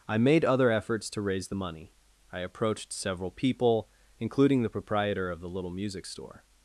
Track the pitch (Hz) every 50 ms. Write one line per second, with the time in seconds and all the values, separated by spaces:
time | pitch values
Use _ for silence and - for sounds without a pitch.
0 | _ - 110 110 117 135 156 165 - - 131 127 131 120 110 107 - - 117 107
1 | - - - 110 101 98 95 95 90 - 98 98 95 87 82 80 85 - _ _
2 | _ _ _ _ _ _ - 92 90 92 _ - 117 110 107 - - _ - -
3 | - 101 92 87 92 90 - - - 131 120 - 123 120 113 110 - _ _ _
4 | _ _ _ _ 120 110 - - 139 139 139 131 117 101 - 104 90 - 110 104
5 | 104 104 101 95 92 90 87 80 87 87 90 95 90 87 87 92 104 104 95 90
6 | - - - - 62 - - - _ _ _ _